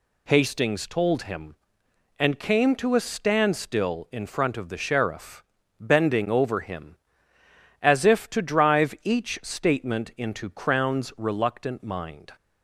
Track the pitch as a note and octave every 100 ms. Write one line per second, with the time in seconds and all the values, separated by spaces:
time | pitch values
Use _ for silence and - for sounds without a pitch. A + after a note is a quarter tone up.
0 | _ _ - D3 C3+ - A#2 G#2 - E3+
1 | F3 D#3 - E2+ D#2 - _ _ _ _
2 | _ _ C#3+ C#3 - G#3+ C4 B3+ B3 B3
3 | - - G#3 G#3+ G#3+ E3 - A2+ F#2 E2
4 | E2+ B2 G2+ - C3 A#2 F2 F2+ - C#3+
5 | A#2 D#2+ - - _ _ _ _ A2 D3
6 | D#3+ A#2+ G2+ A#2+ C3 G#2 F#2+ E2+ D2+ D#2+
7 | _ _ _ _ _ _ _ _ C#3 C#3+
8 | F3+ A3 - A3+ D#3+ D3+ D3+ D3+ D3+ -
9 | F#3+ A#3+ - - - - F3 C#3 C3 A2+
10 | A2+ - A2+ G#2 G#2 - - C3 C3 C3+
11 | B2 - A2 G#2 A#2 - C3 B2+ A2 F#2
12 | E2 D2+ - - _ _